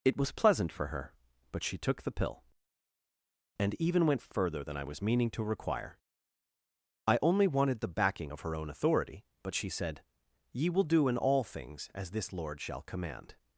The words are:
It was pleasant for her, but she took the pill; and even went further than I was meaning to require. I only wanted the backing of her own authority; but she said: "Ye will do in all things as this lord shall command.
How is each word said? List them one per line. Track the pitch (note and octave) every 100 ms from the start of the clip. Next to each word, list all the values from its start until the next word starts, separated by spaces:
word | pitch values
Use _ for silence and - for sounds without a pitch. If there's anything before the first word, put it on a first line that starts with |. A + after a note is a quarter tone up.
It | C3 B2+
was | C#3
pleasant | - A3 C3+ E2+
for | - D2
her, | C#2+ C#2 _ _ _ _
but | E2+
she | - F#2+
took | - C3+
the | -
pill; | - C#2+ A1+ _ _ _ _ _ _ _ _ _ _ _ -
and | G2+
even | - E3 F3 D#3+
went | C#3
further | - - F2+ D2+
than | C#2+
I | C#2+
was | C#2 D2+
meaning | G#2 B2 A#2+
to | -
require. | G#2+ G#2+ - A#2 G#2+ - _ _ _ _ _ _ _ _ _ _ -
I | A2
only | D#3+ G3 G3+
wanted | C3+ C#3 A#2
the | G2
backing | E2 G2 - D2
of | D2
her | E2+
own | D#2+ D#2
authority; | D2+ D#3+ C#3 C#2 F#2+ _ _
but | F#2+
she | - G2
said: | - E2+ D2+ _ _ _ _ _
"Ye | A#2+ E3+
will | F3
do | D#3+ D#3+ C3+
in | B2
all | C3 C#3
things | B2 D#2 B1 D2 -
as | G2+ F2+
this | G#2+ -
lord | F2+ D#2 D2+
shall | - C2
command. | - F2+ E2+ A#1 G1+ - _